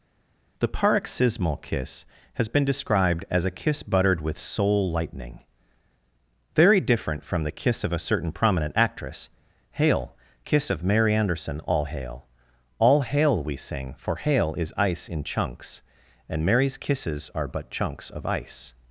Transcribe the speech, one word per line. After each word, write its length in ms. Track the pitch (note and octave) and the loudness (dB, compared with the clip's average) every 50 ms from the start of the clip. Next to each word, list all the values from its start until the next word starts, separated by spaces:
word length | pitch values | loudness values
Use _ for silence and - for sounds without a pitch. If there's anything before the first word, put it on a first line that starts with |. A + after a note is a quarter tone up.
| _ _ _ _ _ _ _ _ _ _ _ _ | _ _ _ _ _ _ _ _ _ _ _ _
The 100 | A#2 A2+ | -2 -2
"paroxysmal 920 | - - - G#3 A3+ G#3+ - - - - B2+ A#2+ - - F#2 D#2+ D2 - | 0 2 2 4 2 2 0 -2 0 2 2 2 2 0 0 -2 -2 -4
kiss" 460 | - - D#2+ C#2 C2 - - - - - - - - _ _ | -4 -4 -4 -2 -2 -4 -8 -10 -12 -16 -20 -20 -20 _ _
has 140 | - A#2 A2 | -2 -2 0
been 160 | - D3 C#3+ | 2 0 2
described 640 | C3+ C3+ - - - G#2+ G2 F#2+ F2+ F2 E2+ - - | 2 0 -2 0 0 2 4 4 2 2 0 -2 0
as 140 | F#2 F2+ E2+ | 0 0 0
a 60 | F#2 | 0
kiss 320 | F#2 - - D#3 D3 - | -4 -2 -2 -2 -2 -2
"buttered 400 | - G#2 G2 F#2 F#2 G2 F#2 D#2+ | -2 0 2 4 4 4 2 2
with 160 | D2+ D#2 D#2 - | 0 -4 -4 -2
soul 520 | - - - - G2+ G2+ G#2 G#2 G2 F2+ | -4 -4 0 0 2 2 2 2 2 2
lightning." 500 | D#2+ E2 E2+ - - C#2 B1 A#1 A1+ A1+ - _ _ _ _ _ _ _ _ _ _ _ _ _ _ _ _ _ _ _ _ _ _ | 0 0 -2 -2 -6 -10 -10 -10 -12 -16 -18 _ _ _ _ _ _ _ _ _ _ _ _ _ _ _ _ _ _ _ _ _ _
Very 260 | - E3 G3 G#3+ F#3 | 4 6 6 6 4
different 420 | B2+ A2+ A#2+ A2+ - - D2+ C#2+ | 4 2 0 2 2 -2 -4 -4
from 200 | - - F#2+ E2+ | -4 -2 -2 0
the 80 | D#2 D2+ | 0 -2
kiss 340 | - - - B2 A2+ - - | -4 0 0 0 0 0 0
of 80 | E2+ | -2
a 60 | F2 E2 | -2 -2
certain 340 | - - A2 F2+ D#2+ E2 | 0 0 0 0 0 -4
prominent 400 | - - A2+ A2 F#2+ E2+ D2+ D2+ - | -2 2 2 2 4 2 0 0 2
actress: 540 | - A2+ A2 - - - C2+ C#2 - - - _ _ _ _ _ _ _ _ | 2 2 2 0 -8 -10 -8 -8 -8 -10 -10 _ _ _ _ _ _ _ _
Hail! 440 | _ - D3+ D#3+ A2 C#2+ B1 - - _ _ _ _ _ _ | _ 0 2 2 2 2 -2 -6 -12 _ _ _ _ _ _
kiss 240 | - D3+ D3 - - | 0 2 2 2 2
of 120 | F#2+ D#2 | -2 0
Mary 320 | F2 F#2+ G#2 A2 A2+ A2 G#2+ | 2 2 2 4 4 4 2
Anderson, 460 | A2 G#2+ F#2+ E2+ D#2+ - - C#2+ D2 - | 2 2 0 0 -2 -2 -6 -6 -6 -2
all 180 | - E2+ D#2 D2 | 0 0 0 0
hail! 400 | C#2+ D2+ C#2+ C2 A#1+ A#1+ B1 - _ _ _ _ _ _ _ _ _ _ _ | -2 -6 -8 -6 -8 -8 -12 -14 _ _ _ _ _ _ _ _ _ _ _
All 240 | A2 A#2+ C#3+ D3+ | 4 6 6 4
hail, 400 | C3 - C#3 C#3+ D#3 D3+ A#2 E2 | 2 0 0 2 4 4 2 2
we 140 | C#2+ D2 C#2+ | 0 -2 -4
sing, 400 | C2 - - D2+ C#2 C2+ C2 C2+ - | -4 -4 -6 -4 -6 -6 -8 -10 -8
for 180 | - - E2+ | -4 -4 -4
hail 380 | - - D3+ D3 A#2+ F2 D#2 - | -2 0 0 2 2 2 0 0
is 160 | E2+ - - - - | -2 -4 -4 0 0
ice 320 | G2+ G2 F2 - - - | 0 2 2 -2 -4 -4
in 120 | E2+ D#2 D2 | -4 -4 -4
chunks, 580 | - - A2+ F#2+ C2 A#1+ - - - - - _ _ _ _ _ _ _ _ _ | -4 -2 -2 -2 -4 -4 -8 -8 -8 -8 -10 _ _ _ _ _ _ _ _ _
And 160 | - D#2+ D#2 | -6 -2 0
Mary's 360 | D#2+ F2+ A2 B2 C3+ C#3 C3+ - | 2 2 2 2 2 0 -2 -6
kisses 520 | - - C#3+ C#3 - E2+ D2+ D2 - - - | -2 -2 -2 -2 0 -4 -4 -4 -6 -6 -4
are 140 | D#2+ D2 C#2 | -4 -4 -2
but 200 | - D#2 D2+ - | -4 -8 -8 -8
chunks 400 | - - G#2 D#2 C#2 - - - | -4 -4 -4 -4 -4 -6 -10 -10
of 160 | - D#2 D2+ | -8 -6 -4
ice. 480 | - G2+ E2+ - - - - - - - _ _ _ | -4 -4 -4 -4 -8 -10 -10 -10 -12 -14 _ _ _